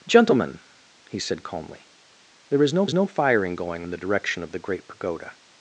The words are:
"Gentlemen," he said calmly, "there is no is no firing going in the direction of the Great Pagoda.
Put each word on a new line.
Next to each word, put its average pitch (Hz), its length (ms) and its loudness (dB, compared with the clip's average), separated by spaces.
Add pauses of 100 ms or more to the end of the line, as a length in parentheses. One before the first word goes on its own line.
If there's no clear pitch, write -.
"Gentlemen," 131 540 4 (500)
he 101 80 -8
said 87 240 -6
calmly, 80 440 -12 (640)
"there 143 140 4
is 143 100 2
no 190 140 2
is 165 100 -2
no 190 140 2
firing 110 500 2
going 85 300 -6
in 87 80 -8
the 87 80 -6
direction 95 460 -2
of 80 80 -10
the 90 80 -8
Great 90 280 -6
Pagoda. - 460 -8 (280)